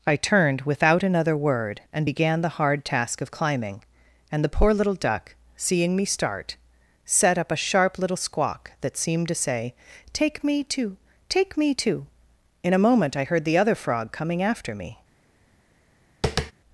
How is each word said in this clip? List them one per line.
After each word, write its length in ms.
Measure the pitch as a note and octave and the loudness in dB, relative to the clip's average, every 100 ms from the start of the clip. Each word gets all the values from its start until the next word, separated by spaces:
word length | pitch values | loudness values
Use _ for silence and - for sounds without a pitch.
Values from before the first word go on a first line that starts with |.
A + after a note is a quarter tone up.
I 100 | - | 0
turned 460 | C#3+ - G3+ D3+ C3 | -2 2 4 4 0
without 420 | C3+ C#3+ D#3+ E3+ | -2 2 4 4
another 340 | G3 F3+ D#3+ D#3 | 4 2 2 2
word 440 | D3 B2 G#2+ G#2 _ | 2 0 -2 -8 _
and 140 | D3+ | -4
began 360 | D3+ C#3 D#3+ D#3+ | -2 0 0 0
the 140 | E3 | -2
hard 300 | - D3 D3 | 0 0 0
task 360 | - C3 A#2+ - | -2 -4 -2 -6
of 120 | C#3 | -10
climbing, 500 | - D#3 C#3 G#2+ G2 _ _ _ _ _ | -4 -2 -2 -4 -10 _ _ _ _ _
and 140 | D3+ | -2
the 100 | D3+ | 0
poor 180 | - G#3 | 4 4
little 220 | G#3 G3+ | 6 2
duck, 400 | F#3+ B2+ G#2+ - - _ - | 0 -2 -2 -6 -20 _ -8
seeing 400 | - F3+ F3 F#3 | -2 0 2 0
me 80 | |
start, 500 | G3 - C#3 G2 - - _ _ _ _ | -2 -2 -4 -4 -10 -16 _ _ _ _
set 320 | - - F#3+ F3+ | -2 2 4 2
up 140 | E3 | -2
a 60 | D#3+ | -4
sharp 420 | - G3 F#3 - | 0 2 2 0
little 180 | F3+ F#3 | -4 -2
squawk 540 | - - C3 E2 - - | -4 -2 -2 -4 -16 -8
that 180 | C#3 - | -6 -4
seemed 300 | - E3 E3 | -2 -2 -2
to 80 | |
say, 400 | E3 - A#2+ A#2+ _ - - - | -2 -2 -4 -6 _ -20 -20 -14
Take 320 | - D4+ D4+ | -2 -2 0
me 180 | D4 C#4+ | -2 -2
too! 340 | C4+ - A3 F#3+ _ _ _ | -2 -4 -4 -6 _ _ _
Take 300 | F#4 F#4+ - | 0 0 0
me 180 | D4+ | 0
too!' 320 | C4+ A#3 C#3+ C#3+ _ _ _ _ _ | 0 -2 -2 -6 _ _ _ _ _
In 100 | F3 | 0
a 60 | F#3 | 4
moment 380 | G#3+ B3+ D3 C#3+ | 6 4 2 -2
I 80 | |
heard 180 | C3+ E3+ | 0 0
the 140 | D#3 E3 | 2 2
other 180 | G#3 | 2
frog 380 | G3 - A#2 A2 | 0 0 -2 -4
coming 280 | - D#3+ F3 | -6 -4 -2
after 320 | G3 A#3 - | -2 -2 -8
me. 260 | G#2 A#2 A2+ _ _ _ _ _ _ _ _ _ _ _ _ - - - _ _ | -10 -12 -14 _ _ _ _ _ _ _ _ _ _ _ _ -2 -2 -6 _ _